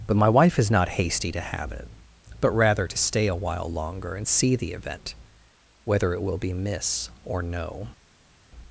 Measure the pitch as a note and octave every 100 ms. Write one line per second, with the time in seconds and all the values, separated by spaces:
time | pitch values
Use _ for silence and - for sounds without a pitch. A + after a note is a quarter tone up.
0 | - G#2 G#2+ A#2+ E3+ - G#2+ G#2+ F2+ -
1 | E2+ - F2+ E2+ - E2 D2+ - - -
2 | - - - - A#2+ G#2+ A2 G#2 F2+ -
3 | - A2 G#2+ F2 F2+ E2+ E2 E2 D#2 F#2+
4 | F2 F2+ A2+ - C3 B2 E2 F2+ - -
5 | - - - - _ _ _ _ - G2+
6 | F#2 F2+ F#2+ F2+ F#2 F2+ G2 F#2 - -
7 | - - - F#2 E2+ E2+ E2 - A#2 -
8 | _ _ _ _ _ - -